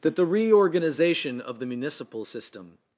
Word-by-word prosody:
That 160 - 0
the 180 - +3
reorganization 170 - +2
of 125 -2 -12
the 130 - -7
municipal 125 -3 -6
system. 90 -4 -11
155 Hz, 140 wpm, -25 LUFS, 125-180 Hz, -, the